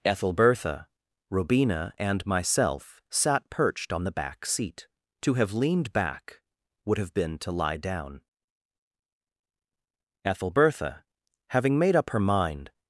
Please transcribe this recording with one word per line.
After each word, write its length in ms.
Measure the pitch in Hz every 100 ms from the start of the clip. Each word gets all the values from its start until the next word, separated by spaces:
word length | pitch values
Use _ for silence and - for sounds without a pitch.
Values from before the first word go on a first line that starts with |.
Ethelbertha, 840 | 98 98 95 90 117 123 - 73 - _ _ _ _
Robina, 640 | 95 82 127 135 82 85 -
and 280 | 101 98
myself 760 | 101 92 87 - 101 69 - - _
sat 420 | - 151 139 _
perched 420 | - 135 - -
on 120 | 85
the 100 | 92
back 320 | 82 69 - -
seat; 400 | - 80 - - _ _ _
to 120 | -
have 200 | 127 101
leaned 380 | 107 143 180 131
back 480 | 107 85 69 - - _ _ _ _
would 140 | - 104
have 160 | 92
been 240 | 101 82 78
to 120 | -
lie 280 | 87 78 78
down. 420 | 95 92 69 69 _ _ _ _ _ _ _ _ _ _ _ _ _ _ _ _ _ _ _ _ 98
Ethelbertha, 800 | 95 92 92 156 - 73 67 _ _ _ _ _
having 280 | 127 135 143
made 180 | 180 175
up 140 | -
her 100 | 113
mind 520 | 98 101 85 71 69 _